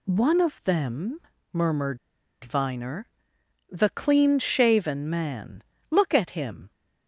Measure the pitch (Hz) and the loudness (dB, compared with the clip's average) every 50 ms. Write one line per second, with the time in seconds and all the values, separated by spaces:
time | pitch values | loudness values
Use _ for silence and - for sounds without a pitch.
0 | _ - 180 190 233 277 339 359 359 311 - - _ 190 175 165 143 123 117 135 | _ 0 0 2 4 4 4 4 2 2 0 -2 _ 0 0 0 0 -2 -4 -4
1 | 175 226 285 349 _ _ _ _ _ _ - 170 170 165 156 143 139 139 135 123 | -6 -6 -8 -10 _ _ _ _ _ _ -2 0 0 0 0 0 -2 -4 -4 -8
2 | _ _ _ _ _ _ _ _ - - - 143 135 131 127 123 120 127 139 185 | _ _ _ _ _ _ _ _ -14 -4 -2 -2 0 0 -4 -6 -6 -6 -8 -8
3 | 240 _ _ _ _ _ _ _ _ _ _ _ _ _ - 170 214 202 _ - | -10 _ _ _ _ _ _ _ _ _ _ _ _ _ -2 0 0 0 _ -2
4 | - - 285 285 285 285 285 269 - - - - 247 233 226 214 175 156 139 139 | 0 2 4 4 4 4 2 2 0 -2 0 2 4 4 4 2 2 -2 -4 -4
5 | 143 156 165 170 165 151 135 110 - - 92 101 _ _ _ _ _ _ 302 359 | -4 -4 -2 -2 -2 -4 -6 -8 -10 -12 -16 -18 _ _ _ _ _ _ 2 2
6 | 392 _ - 240 175 - - 170 143 117 98 90 90 - _ _ _ _ _ _ | 2 _ 2 0 0 0 -6 -6 -6 -6 -8 -10 -16 -20 _ _ _ _ _ _
7 | _ | _